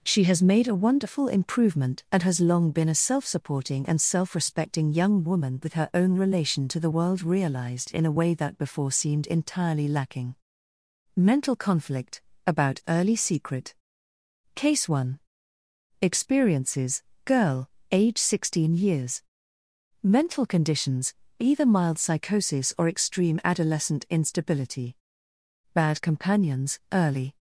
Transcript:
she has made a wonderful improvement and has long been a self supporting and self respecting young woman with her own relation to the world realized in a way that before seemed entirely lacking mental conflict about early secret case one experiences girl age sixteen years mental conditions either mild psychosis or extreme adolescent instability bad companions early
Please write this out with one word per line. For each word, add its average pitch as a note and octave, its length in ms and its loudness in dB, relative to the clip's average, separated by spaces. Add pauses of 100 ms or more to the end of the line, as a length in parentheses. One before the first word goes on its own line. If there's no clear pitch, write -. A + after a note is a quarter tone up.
she - 200 2
has F3 180 4
made G3+ 260 6
a A3 80 0
wonderful C4 520 0
improvement F3+ 840 0
and F#3 120 2
has F3+ 180 2
long E3+ 300 4
been D#3+ 180 0
a D#3+ 60 0
self C4 300 0
supporting C#3 640 -4
and D#3+ 140 0
self F3+ 320 0
respecting D#3 580 -2
young F3+ 320 2
woman D3+ 380 -2
with - 140 -8
her D#3+ 180 0
own F3+ 220 2
relation F3+ 540 0
to E3 100 -4
the E3 100 0
world E3+ 340 0
realized C#3+ 720 -4
in E3 120 0
a D#3+ 60 2
way E3 240 2
that - 240 -6
before C#3 340 -4
seemed D3 340 -2
entirely D#3+ 640 -2
lacking C3 480 -6 (800)
mental A#3+ 400 2
conflict D3 680 -4 (240)
about D3 420 0
early F#3 300 0
secret - 580 -6 (800)
case D4 320 0
one C3+ 320 -2 (840)
experiences D#3+ 1000 0 (220)
girl D#3+ 440 2 (220)
age G#3+ 280 2
sixteen E3 560 0
years E3+ 480 -2 (800)
mental A#3 420 2
conditions D3 680 0 (240)
either C#4 260 2
mild F3+ 340 2
psychosis D#3+ 800 -2
or E3+ 120 2
extreme E3+ 560 -2
adolescent D#3+ 680 -2
instability D3 840 -2 (760)
bad D#3 280 0
companions D#3 800 0 (120)
early C#3 420 0 (180)